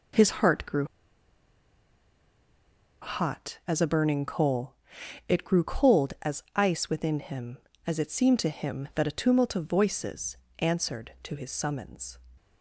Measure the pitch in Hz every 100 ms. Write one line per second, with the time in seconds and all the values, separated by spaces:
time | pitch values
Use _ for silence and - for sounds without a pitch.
0 | _ - 214 - 190 156 - 147 143 _
1 | _ _ _ _ _ _ _ _ _ _
2 | _ _ _ _ _ _ _ _ _ _
3 | - - 165 - - - - 160 160 160
4 | 151 143 143 - 147 127 131 _ _ -
5 | - - - 175 - 185 165 - 269 185
6 | 139 - 151 143 _ - 202 165 - 156
7 | 160 151 - 135 120 139 _ _ - 170
8 | 147 - 254 247 156 - 143 131 143 -
9 | 151 - 247 254 247 190 156 175 208 -
10 | - - - - _ - 165 170 - 117
11 | 117 - - 143 127 - 147 139 - -
12 | - - - - _ _